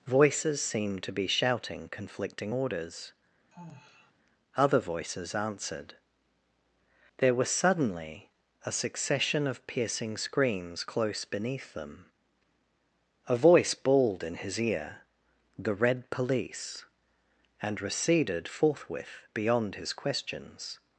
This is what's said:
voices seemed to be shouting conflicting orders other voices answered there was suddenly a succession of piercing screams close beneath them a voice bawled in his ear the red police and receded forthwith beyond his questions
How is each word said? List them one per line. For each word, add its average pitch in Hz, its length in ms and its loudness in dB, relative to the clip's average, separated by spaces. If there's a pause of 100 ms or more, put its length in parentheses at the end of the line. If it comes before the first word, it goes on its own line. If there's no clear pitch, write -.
voices 143 560 4
seemed 101 420 -2
to - 80 -8
be 98 160 -2
shouting 92 600 0
conflicting 101 640 -8
orders 104 600 -6 (1400)
other 139 220 6
voices 85 560 -4
answered 98 600 -6 (1200)
there 127 160 6
was 123 140 2
suddenly 101 800 0 (360)
a 113 80 -4
succession - 760 -2
of 127 200 -4
piercing 110 500 -4
screams 92 680 -2
close - 440 -2
beneath 120 500 -6
them 78 320 -12 (1200)
a 123 100 2
voice 151 380 8
bawled 131 480 4
in 82 120 -6
his 98 240 -8
ear 87 420 -2 (580)
the 101 160 -2
red 123 360 0
police - 760 -4 (760)
and 104 200 -4
receded 98 680 0
forthwith - 720 -2 (100)
beyond 113 420 2
his 85 180 -8
questions - 840 -8 (200)